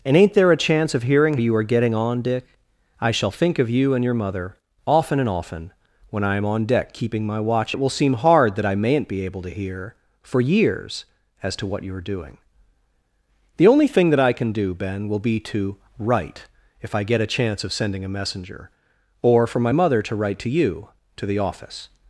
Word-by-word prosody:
"And 135 +3 +4
ain't 200 +2 +7
there 185 -4 +6
a 165 - +6
chance 155 -1 +1
of 130 - -1
hearing 145 +3 +3
you 115 -3 +1
are 110 0 +1
getting 120 0 +2
on, 120 +2 -1
Dick? 125 0 -3 0.5
I 115 +1 +1
shall 105 -2 -1
think 170 +6 0
of 125 -4 +1
you 135 +2 +2
and 125 -1 0
your 125 0 0
mother, 95 -4 -5 0.3
often 155 0 +3
and 125 -3 0
often, 85 -1 -7 0.4
when 105 -2 -5
I 100 0 0
am 100 - -2
on 110 +1 -1
deck 125 - 0
keeping 110 -2 -5
my 110 +1 -4
watch 110 0 -1
it - - -3
will 135 0 0
seem 130 +1 +1
hard 130 -5 +5
that 105 -2 -2
I 100 - 0
mayn't 120 +8 +1
be 95 -1 -6
able 95 0 -8
to 90 - -10
hear, 95 +2 -9 0.3
for 130 - -1
years, 180 - 0 0.4
as - - -5
to - - -7
what 100 -1 -7
you 95 -1 -9
are 95 +2 -9
doing." 85 -9 -10 1.2
"The - - +9
only 290 +5 +7
thing 190 -10 +3
that 145 -2 +4
I 130 -2 +5
can 120 -1 -3
do, 100 -4 -3
Ben, 100 +2 -7
will 105 0 -3
be 110 +1 -1
to 100 -2 -6 0.2
write 115 +2 -3 0.4
if - - -6
I 105 - -1
get 115 +2 +1
a 110 0 -2
chance 110 -6 -1
of 105 - -7
sending 95 -3 -3
a 95 +1 -7
messenger, 95 -2 -8 0.5
or 120 -1 +5
for 115 +2 -3
my 120 0 +1
mother 165 -8 +3
to 110 - -5
write 105 -2 -3
to 115 - -6
you, 170 +6 -1 0.3
to - - -7
the 100 0 -2
office." 95 -4 -7
110 Hz, 225 wpm, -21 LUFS, 100-130 Hz, 1.2 s, The